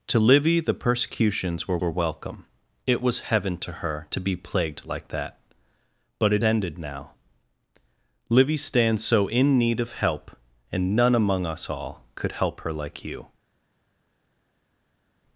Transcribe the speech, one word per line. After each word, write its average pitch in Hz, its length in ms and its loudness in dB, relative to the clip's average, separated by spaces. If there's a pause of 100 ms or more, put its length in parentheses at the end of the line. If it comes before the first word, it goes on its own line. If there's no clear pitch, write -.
To - 120 4
Livy 143 400 4
the 120 140 -2
persecutions 104 920 -2
were 90 120 0
were 85 100 0
welcome. 82 560 -4 (400)
It 123 160 2
was 120 180 0
heaven 95 400 -2
to - 140 -8
her 78 360 -6
to 98 100 -4
be 92 160 -2
plagued 80 500 -4
like 76 240 -8
that. 73 300 -8 (800)
But 104 140 4
it 104 100 2
ended 104 340 0
now. 69 360 -10 (1160)
Livy 135 280 4
stands 113 480 2
so 104 220 4
in 135 300 2
need 117 240 2
of 117 120 -4
help; - 440 -4 (340)
and 92 240 0
none 123 200 4
among 95 320 2
us 80 220 -6
all 69 360 -8 (100)
could - 180 -4
help - 280 -2
her 82 120 -6
like 76 300 -6
you. 78 260 -10 (2000)